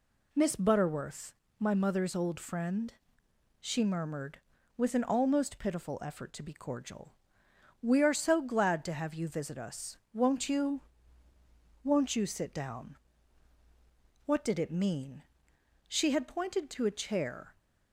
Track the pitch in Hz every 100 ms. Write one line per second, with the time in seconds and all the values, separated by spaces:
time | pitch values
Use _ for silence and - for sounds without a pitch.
0 | _ _ _ 285 302 - 185 214 180 151
1 | 139 - - _ _ _ 208 202 196 190
2 | 185 180 175 165 - 175 170 196 233 -
3 | _ _ _ _ _ _ - - 208 175
4 | 160 151 139 - _ _ _ - 247 247
5 | - 226 269 285 269 - 202 175 - 139
6 | 147 - 123 - 151 147 - 123 127 -
7 | - _ _ _ _ _ - _ 233 269
8 | 294 285 - 330 262 220 190 165 160 151
9 | 160 160 165 156 147 135 113 - - -
10 | _ 220 247 269 - 285 277 277 - _
11 | - - - _ _ - _ - 269 285
12 | 262 233 196 - 160 - 135 120 - 139
13 | _ _ _ _ _ _ _ _ _ _
14 | _ _ - 294 - 170 156 170 196 156
15 | 135 131 - _ _ _ _ _ _ -
16 | 311 294 254 - 370 381 285 - 220 202
17 | - 208 131 123 - _ _ _ _